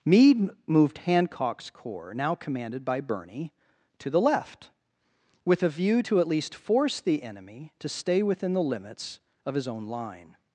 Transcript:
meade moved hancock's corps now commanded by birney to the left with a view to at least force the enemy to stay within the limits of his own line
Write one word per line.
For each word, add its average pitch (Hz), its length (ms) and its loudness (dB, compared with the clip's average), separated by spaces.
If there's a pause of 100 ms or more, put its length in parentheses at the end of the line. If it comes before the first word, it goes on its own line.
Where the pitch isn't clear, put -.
meade 233 460 6 (160)
moved 156 340 4
hancock's 175 680 0
corps 92 440 -12
now 143 200 -2
commanded 127 500 -6
by 131 180 -2
birney 117 500 -8 (480)
to - 100 -8
the 156 120 2
left - 500 -2 (760)
with 180 160 4
a 180 80 2
view 190 320 2
to 220 180 0
at 165 80 2
least 160 280 -4
force 254 460 0
the 151 220 0
enemy 107 560 -16
to 151 100 -8
stay 180 320 0
within 190 320 -2
the 185 80 0
limits 110 580 -6 (260)
of 139 80 -6
his 135 140 -2
own 110 200 -8
line 95 480 -12 (180)